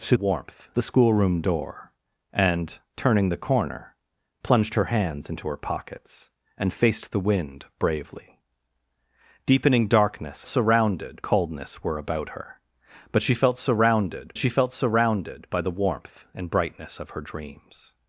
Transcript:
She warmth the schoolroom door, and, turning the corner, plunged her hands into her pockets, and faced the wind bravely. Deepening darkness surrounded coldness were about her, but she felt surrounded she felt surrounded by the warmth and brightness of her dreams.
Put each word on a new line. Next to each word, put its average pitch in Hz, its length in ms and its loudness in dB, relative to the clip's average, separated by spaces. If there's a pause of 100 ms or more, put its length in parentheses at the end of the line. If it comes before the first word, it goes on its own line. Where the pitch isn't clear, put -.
She - 120 4
warmth 95 600 -2
the 117 80 0
schoolroom 104 600 4
door, 80 500 -4 (400)
and, 87 480 0 (160)
turning 107 320 2
the 87 180 -2
corner, 85 520 -2 (440)
plunged 110 340 2
her 101 100 2
hands 82 440 -2
into 80 200 -6
her 71 80 -6
pockets, - 720 -10 (280)
and 95 160 -2
faced - 380 0
the 107 80 0
wind 90 460 -2 (120)
bravely. - 600 -4 (1040)
Deepening 127 440 4
darkness 101 580 2
surrounded 107 760 0
coldness 80 600 -2
were 80 140 -2
about 78 320 -4
her, - 320 -14 (500)
but 107 100 2
she 123 140 0
felt 127 240 2
surrounded 107 760 2
she 135 140 0
felt 127 240 0
surrounded 110 760 0
by 90 100 0
the 87 100 -2
warmth 87 540 -4 (100)
and 90 160 -8
brightness 85 500 -4
of 78 100 -10
her - 100 -8
dreams. 73 720 -14 (160)